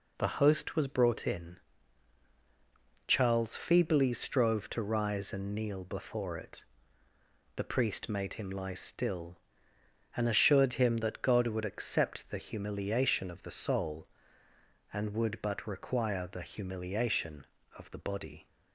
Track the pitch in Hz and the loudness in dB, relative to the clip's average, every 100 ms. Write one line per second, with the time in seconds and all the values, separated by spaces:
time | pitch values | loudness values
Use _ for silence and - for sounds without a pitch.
0 | _ - 101 - 143 156 - - 139 - | _ -2 -2 4 4 4 0 -2 0 4
1 | 120 117 135 95 85 87 _ _ _ _ | 4 4 -2 -4 -6 -14 _ _ _ _
2 | _ _ _ _ _ _ _ _ _ - | _ _ _ _ _ _ _ _ _ -20
3 | - - 123 117 113 - - 175 170 156 | -2 2 4 4 0 -6 4 4 6 4
4 | 135 120 - 135 113 110 - - 104 110 | 4 2 0 2 4 2 -2 -4 0 0
5 | 104 101 104 98 98 104 107 98 92 98 | 2 0 -2 -2 -2 -2 -2 -4 -6 -8
6 | - 110 95 82 - - - _ _ _ | -4 -6 -4 -6 -8 -16 -20 _ _ _
7 | _ _ _ _ _ - - - 113 - | _ _ _ _ _ -8 -2 0 0 -2
8 | - 101 98 - 98 98 95 92 - - | -4 -4 -4 -4 -4 -4 -4 -2 -4 -2
9 | 120 90 85 87 _ _ _ _ _ _ | -2 -2 -6 -12 _ _ _ _ _ _
10 | _ - 120 110 - 143 135 - 123 117 | _ -2 2 4 6 6 4 4 2 2
11 | 110 - - 123 120 110 104 - - - | -2 -2 4 4 4 -2 -4 -2 0 2
12 | 135 - - 95 - 107 101 101 98 117 | 0 -4 -8 -8 -6 -4 -2 -2 0 2
13 | 131 - 92 85 87 - - 123 82 78 | 2 0 -4 -8 -10 -6 -2 0 0 -6
14 | - _ _ _ _ _ _ _ _ 104 | -12 _ _ _ _ _ _ _ _ -4
15 | 107 104 113 98 107 101 - 98 - 127 | -2 0 -2 0 -4 -4 -6 -8 -2 -2
16 | 113 95 90 92 - - 95 92 90 101 | 0 -2 -4 -8 -8 -8 -6 -4 -2 0
17 | 120 - 82 76 - _ _ - - 90 | 0 0 -4 -10 -16 _ _ -18 -12 -8
18 | 98 98 - 85 _ _ _ | -4 -4 -6 -12 _ _ _